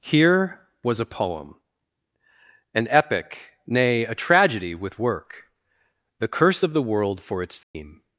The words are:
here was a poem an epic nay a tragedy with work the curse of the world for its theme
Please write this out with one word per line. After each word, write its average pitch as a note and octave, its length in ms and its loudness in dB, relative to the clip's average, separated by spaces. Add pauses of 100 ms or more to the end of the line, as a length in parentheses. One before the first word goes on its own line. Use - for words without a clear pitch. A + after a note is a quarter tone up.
here F3 580 2 (240)
was A#2+ 160 0
a A2+ 60 -2
poem D#2+ 520 -8 (1160)
an A2 160 0
epic - 600 0 (160)
nay A#2+ 360 2
a A2+ 120 -6
tragedy B2+ 580 2
with F2+ 240 -8
work - 540 -6 (680)
the A2+ 100 -4
curse F3+ 380 2
of E3 80 0
the C#3+ 160 0
world G#2 320 0
for F#2 240 -6
its - 160 -8
theme D2+ 420 -16 (160)